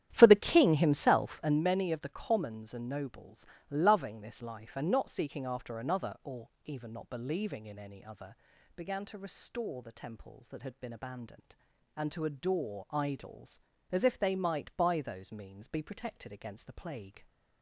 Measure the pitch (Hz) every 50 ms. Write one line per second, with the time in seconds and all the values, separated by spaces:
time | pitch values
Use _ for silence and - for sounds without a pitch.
0 | _ _ - - 233 208 208 208 - - - 339 285 175 156 139 170 151 147 -
1 | - 262 180 110 110 - - - - 156 147 151 165 180 185 190 190 175 160 151
2 | - 139 _ - - - 233 208 160 117 110 110 110 110 - 120 120 120 139 147
3 | 143 127 - 101 101 95 104 - - - - - _ _ 143 147 170 202 214 185
4 | 143 110 107 110 101 110 - - 117 117 113 104 107 - - 139 143 170 226 -
5 | - - - - 160 139 - 151 131 127 123 123 - - 117 113 117 139 180 190
6 | 135 104 98 - _ 139 131 120 110 _ _ _ _ - 147 123 117 113 113 113
7 | - _ 127 120 120 131 156 196 214 202 156 110 110 107 101 101 104 101 101 98
8 | - 107 107 - 95 95 104 _ _ _ _ _ _ _ - - 170 180 190 196
9 | 202 - - 196 190 196 - - - - - 240 233 190 139 127 110 117 - -
10 | - 123 113 110 - 113 107 107 - - - 117 123 135 123 _ - 120 117 110
11 | - 131 127 123 120 - - - _ _ - _ _ _ _ _ _ _ _ -
12 | 151 151 - 170 156 156 147 131 - 185 190 175 139 107 101 110 110 _ 151 147
13 | 143 143 139 131 - 101 101 113 120 - - - _ _ _ _ _ _ - 185
14 | 220 254 - - 208 190 190 190 185 170 160 147 - - _ - 170 175 175 160
15 | 135 - 98 92 95 - 110 104 101 95 98 98 110 - - 156 151 - 107 -
16 | - 226 _ _ - 107 104 - - 107 98 - - - - - - 175 147 117
17 | 101 98 - - - - _ _ _ _ _ _